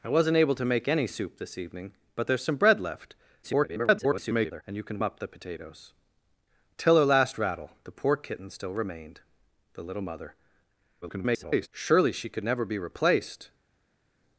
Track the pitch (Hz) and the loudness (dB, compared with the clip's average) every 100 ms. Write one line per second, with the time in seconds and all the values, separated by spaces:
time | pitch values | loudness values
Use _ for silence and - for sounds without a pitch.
0 | 113 151 160 160 151 131 123 120 135 160 | 2 2 4 4 4 2 2 2 2 0
1 | 117 - 95 - 92 - 87 90 98 _ | 0 -2 -6 -6 -10 -8 -8 -10 -12 _
2 | _ - 117 127 - 139 214 160 90 73 | _ -4 0 0 0 4 4 4 0 -8
3 | - - _ _ - 135 147 - 233 214 | -14 -20 _ _ -2 0 0 0 2 2
4 | 139 143 - 117 95 80 - 101 104 104 | 2 -2 0 0 0 -4 -8 -10 -6 -2
5 | 104 - - 95 90 82 80 80 - _ | -2 -2 -10 -10 -10 -10 -12 -16 -20 _
6 | _ _ _ _ _ _ _ - 165 165 | _ _ _ _ _ _ _ -2 4 6
7 | 139 135 127 - 101 82 76 _ - - | 6 4 4 0 -4 -4 -10 _ -20 -4
8 | 139 143 - 107 95 - 95 101 101 85 | -2 -2 -4 -10 -10 -10 -8 -6 -6 -8
9 | 78 - _ _ _ _ _ - 87 98 | -14 -20 _ _ _ _ _ -14 -8 -6
10 | 92 80 80 _ _ _ _ _ _ _ | -6 -8 -12 _ _ _ _ _ _ _
11 | 87 98 92 117 80 120 - - - 156 | -10 -4 -2 -2 0 -2 -2 -12 4 4
12 | 143 - 113 - 104 123 104 104 85 - | 4 -2 -6 -4 -2 -2 -2 -4 -6 0
13 | 165 156 - - - _ _ _ _ _ | 2 2 0 -16 -20 _ _ _ _ _
14 | _ _ _ | _ _ _